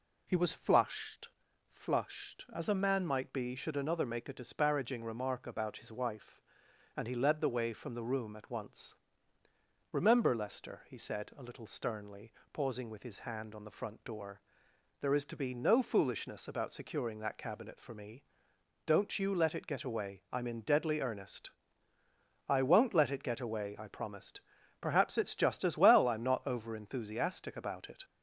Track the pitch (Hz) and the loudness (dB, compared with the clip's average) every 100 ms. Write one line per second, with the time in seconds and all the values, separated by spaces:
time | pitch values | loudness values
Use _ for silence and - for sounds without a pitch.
0 | _ _ _ 180 175 - - 143 110 - | _ _ _ 2 2 0 6 6 6 -4
1 | - - - _ _ _ _ - - 139 | -10 -12 -18 _ _ _ _ -12 0 0
2 | 107 - - - - 170 170 190 196 196 | 0 -12 -14 -14 -10 -6 -2 0 2 0
3 | 180 135 131 139 123 127 - 143 139 165 | 2 0 0 -4 -4 -4 -2 0 0 0
4 | 127 120 - 127 120 - 151 147 123 120 | 0 -2 -6 -8 -8 2 2 2 -2 -4
5 | 113 113 131 127 - 110 110 - - 113 | -4 -2 -2 -2 -4 -4 -4 -4 -12 -2
6 | 123 107 - - _ _ _ _ _ - | -2 -4 -14 -20 _ _ _ _ _ -6
7 | 117 123 139 156 151 120 117 110 151 120 | -2 2 2 4 2 2 0 -2 -6 -4
8 | 117 135 110 107 - 120 101 - - - | 0 0 -2 -10 -6 -6 -6 -12 -14 -16
9 | _ _ _ _ _ _ _ _ _ 143 | _ _ _ _ _ _ _ _ _ 2
10 | 185 240 165 117 104 - - 101 - 123 | 6 6 6 2 0 -6 -10 -12 -12 -10
11 | - 104 104 - 123 - 113 - 127 110 | -6 -4 -6 -10 -12 -10 -10 -4 -4 -4
12 | 104 101 113 - _ - 135 120 120 107 | -8 -12 -14 -20 _ -2 -2 -2 -6 -8
13 | 123 101 131 110 110 107 104 - 110 110 | -10 -8 -6 -6 -6 -10 -12 -6 -8 -6
14 | - 107 101 101 _ _ _ _ _ _ | -10 -8 -10 -12 _ _ _ _ _ _
15 | 139 143 143 131 127 123 143 247 - 214 | 2 2 0 -4 -4 0 4 4 4 4
16 | 139 117 - 104 - 123 113 - 131 151 | 4 0 -6 -8 -6 -4 -4 -4 -4 -4
17 | 120 107 107 - 123 107 104 - - 107 | -4 -2 -6 -4 -8 -6 -8 -12 -12 -10
18 | 104 120 _ _ _ _ _ _ - 160 | -10 -14 _ _ _ _ _ _ 4 4
19 | 202 - 196 185 160 165 - 135 135 113 | 4 0 0 4 2 0 -4 -4 -2 -2
20 | 101 98 _ 127 120 117 107 147 156 151 | -4 -8 _ -4 -2 -4 2 4 4 0
21 | 131 101 98 - - _ _ _ _ _ | -2 -4 -6 -8 -10 _ _ _ _ _
22 | _ _ _ _ - 135 131 185 254 170 | _ _ _ _ 0 0 6 6 6 4
23 | 131 135 135 120 120 110 104 104 107 - | 4 2 -2 -2 -2 -2 -4 -6 -10 -6
24 | 110 101 - - _ _ _ _ 165 151 | -6 -6 -12 -16 _ _ _ _ 2 4
25 | 202 - 190 - 143 - 180 147 196 240 | 4 2 -2 2 2 2 -2 6 8 8
26 | 123 110 120 131 143 123 110 110 104 131 | 6 2 2 0 0 -2 -4 -6 -4 -4
27 | 107 110 160 - - 117 104 92 - - | -4 -2 -2 -2 -8 -6 -6 -6 -10 -14
28 | - _ | -16 _